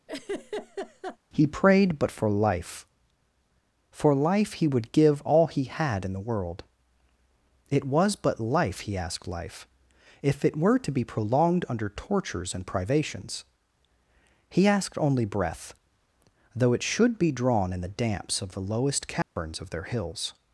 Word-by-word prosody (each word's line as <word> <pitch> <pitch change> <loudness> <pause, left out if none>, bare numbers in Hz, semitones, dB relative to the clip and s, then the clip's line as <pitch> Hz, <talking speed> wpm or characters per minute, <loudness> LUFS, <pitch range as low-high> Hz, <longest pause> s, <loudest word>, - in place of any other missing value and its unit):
He 150 - +5
prayed 195 +1 +5
but - - 0
for 110 - -1
life 100 -4 -1 1.0
for 150 -1 +3
life 190 +9 +2
he 160 - +1
would 120 -4 -1
give 155 -2 +6
all 155 +2 +5
he 140 -3 -2
had 120 - -3
in 95 - -6
the 95 +1 -9
world: 95 -7 -5 1.0
it 140 0 +1
was 170 +10 +3
but 145 -7 -1
life 150 +10 0
he 100 -2 -6
asked 90 -3 -6
life, - - -10 0.6
if 140 0 0
it - - +2
were 205 +11 +4
to 160 - -5
be 125 -4 -1
prolonged 165 +13 +1
under 110 -4 -4
tortures 100 - -4
and 90 +1 -9
privations: 135 +13 -3 1.0
he 180 +3 +4
asked 205 -2 +2
only 135 -6 +2
breath, 100 -5 -4 0.8
though 120 +1 +4
it - - -1
should 235 +2 +3
be 170 -5 +2
drawn 120 -8 +1
in 90 -1 -6
the 95 +3 -9
damps 110 -7 -2
of 95 -2 -9
the 100 - -7
lowest 120 +8 -1
caverns 85 - -6
of - - -13
their - - -7
hills. - - -5
130 Hz, 150 wpm, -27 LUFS, 100-160 Hz, 1.0 s, give